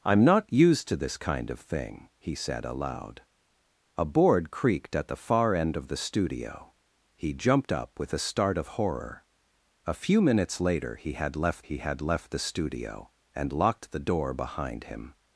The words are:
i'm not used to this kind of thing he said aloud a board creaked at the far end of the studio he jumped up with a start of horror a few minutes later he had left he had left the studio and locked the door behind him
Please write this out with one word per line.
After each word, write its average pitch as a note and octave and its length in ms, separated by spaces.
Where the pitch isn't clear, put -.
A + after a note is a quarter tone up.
i'm G2+ 220
not G3+ 260
used D3+ 360
to G2 80
this C2+ 200
kind A#1+ 360
of B1 80
thing A#1 580
he - 160
said A#1+ 320
aloud B1 560
a E2 60
board G2 440
creaked - 460
at - 120
the C#2 80
far A2+ 380
end E2 240
of C2+ 120
the C#2+ 80
studio C2 760
he D2+ 180
jumped B2+ 380
up C2 280
with D2 120
a D2+ 80
start G2 380
of - 220
horror B1 460
a E2+ 80
few G3+ 260
minutes A#2 400
later D2+ 360
he D2+ 180
had D2 220
left D#2+ 300
he - 180
had C#2 220
left D#2+ 300
the D#2+ 80
studio A#1 720
and - 200
locked F2+ 400
the D#2 80
door C#2+ 340
behind B1+ 500
him A1+ 300